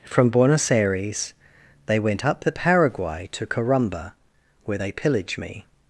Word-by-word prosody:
From 125 -3 +3
Buenos 135 +5 +4
Aires 105 -3 0 0.5
they 110 +6 +1
went 105 0 -2
up 150 - 0
the 160 - +1
Paraguay 170 -6 +1
to - - -6
Corumba, 120 -8 -1 0.5
where 100 -2 -4
they 100 0 -5
pillage - - -2
me. - - -12
115 Hz, 145 wpm, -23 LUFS, 100-135 Hz, 0.5 s, Buenos